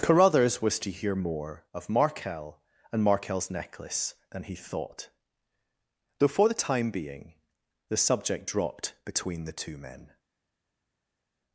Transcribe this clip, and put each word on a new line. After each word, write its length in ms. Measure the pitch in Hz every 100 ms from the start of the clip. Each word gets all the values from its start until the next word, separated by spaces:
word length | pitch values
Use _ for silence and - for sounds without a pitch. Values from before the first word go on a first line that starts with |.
Carruthers 600 | - 165 190 156 123 -
was 160 | 110 -
to 100 | 101
hear 260 | 90 104
more 520 | 95 87 78 76 76 _
of 120 | 87 -
Markel 720 | 110 151 - 101 82 76 - _ _ _
and 120 | 113
Markel's 480 | 104 101 - 95 -
necklace 640 | 90 78 - 80 - - - _
than 140 | 95
he 100 | 90
thought, 540 | 90 - 87 69 - - _ _ _ _ _ _ _ _ _ _ _
though 160 | 143
for 140 | - 220
the 80 |
time 340 | 226 - 127 117
being 460 | 95 73 69 - _ _ _ _ _ _
the 80 | 110
subject 500 | - 123 - 92 92
dropped 480 | 104 85 - - _
between 400 | - - 92 85
the 80 | 80
two 260 | - - 73
men. 360 | 67 65 73 _ _ _ _ _ _ _ _ _ _ _ _ _ _